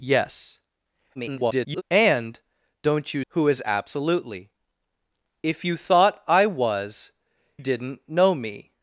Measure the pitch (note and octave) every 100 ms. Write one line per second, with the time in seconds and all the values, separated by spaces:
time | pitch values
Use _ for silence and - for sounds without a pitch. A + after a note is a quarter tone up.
0 | C3+ C3 - - - - _ _ _ _
1 | _ C3 A#2+ C3+ A#2+ B2+ A#2+ E3+ - F#3+
2 | A3 C3 A2+ A2+ _ _ _ _ D3+ D3+
3 | D3 C#3+ C3+ E3+ D3 B2+ G#2+ G#2 - D3
4 | D3 F3 B2 F#2+ G2 _ _ _ _ _
5 | _ _ _ _ D#3+ D#3+ F3 E3+ - F3+
6 | G3 - - F3 G#3+ D3+ A#2 G2+ G2+ -
7 | - _ _ _ _ - C3 B2 B2+ C3+
8 | - D#3+ F#3+ D#3+ A2+ G#2 - _